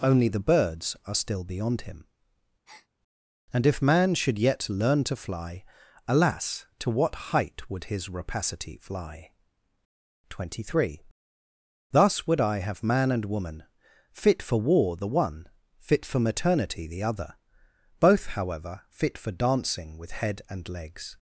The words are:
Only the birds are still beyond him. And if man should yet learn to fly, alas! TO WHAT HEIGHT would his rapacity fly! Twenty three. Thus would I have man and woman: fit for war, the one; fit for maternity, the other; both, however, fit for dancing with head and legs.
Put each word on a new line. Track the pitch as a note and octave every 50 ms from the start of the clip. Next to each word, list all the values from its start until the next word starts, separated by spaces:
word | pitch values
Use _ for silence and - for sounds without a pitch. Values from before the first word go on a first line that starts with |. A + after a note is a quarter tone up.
| -
Only | C3+ C3+ B2+ A#2+ A2+
the | G2 G#2
birds | G2+ - E3+ E3 A2 E2+ E2 E2 - - - - _
are | G2 G#2
still | - - - G#2+ F#2+ F2+
beyond | F#2 F#2 F#2 G#2+ A#2 B2 A2+
him. | - - D2 D2 - _ _ _ _ _ _ _ _ _ _ _ _ - - - _ _ _ _ _ _ _ _ _ _ _ _ _ _ -
And | B2 A#2+
if | D3 C#3 -
man | C#3 C3+ D#3 F3 F#3 F#3+ F3+
should | - - C#3+ A2
yet | G2+ A2 C3 C3 - -
learn | - G2+ F#2+ G#2+ B2 C#3+ D3+ B2+
to | - C3+
fly, | - - - F#2 E2 E2+ E2+ F2 F#2 - - _ - - _ _ - _
alas! | - B2 D3+ F3 D3+ - - - - - - - _ _ _
TO | - B2+
WHAT | A2 A#2 D#3 - - - - -
HEIGHT | - D3 G2+ - _ - - -
would | G2 F#2 -
his | - G#2+ F#2+ - -
rapacity | F2+ F2+ F2 - - A2 F#2 - - - - - -
fly! | - - - G2 F#2 E2+ D#2 D#2 D#2+ E2 _ _ _ _ _ _ _ _ _ _ _ _ _ _ _ _ _ _ _ _
Twenty | _ - - F#2+ E2 - - A2
three. | - - E3 B2+ E2+ D2 - - - - _ _ _ _ _ _ _ _ _ _ _ _ _ _ _
Thus | - C#3 F#3 G3+ - - -
would | - E3 D3
I | A#2+ G#2 G#2+
have | G2+ F2+ G#2+ G2 - -
man | A2 A#2+ C3 C3 C3+
and | B2+ A#2 G#2
woman: | G2 G#2 G#2 F#2 E2 D#2 D#2 - _ _ _ _ _ _ _ _ _
fit | _ - - G#3+ F#3+ -
for | - - B2 A2
war, | G#2+ C3 F3+ F3 A2 F2+ E2+
the | E2+ G2
one; | G2+ B2 F3 D3+ F2+ D2+ D#2+ E2 - _ _ _ _ _
fit | _ - - D3+ C#3+ -
for | - - C3
maternity, | A#2 A2+ G#2+ - - F3 F#3 D#3 G2+ - - - E2
the | D#2 E2 F#2
other; | G#2 A2+ A#2 G2 D#2 - - _ _ _ _ _ _ _ _ _ _ _ _ _
both, | - F3+ G#3 G3 - - -
however, | A2 F#2 F2+ E2+ D#2 E2 E2+ F2+ F#2 _ _
fit | _ - - D3 _
for | - - A2+
dancing | F#2 E2+ B2 B2+ C3+ C3 F#2 - - - E2 D#2+ D#2
with | D#2+ E2+ -
head | - - - G#2+ G2+ - - -
and | F#2+ F#2 E2
legs. | - F2+ F2 D#2+ D#2+ - - - - - - _ _ _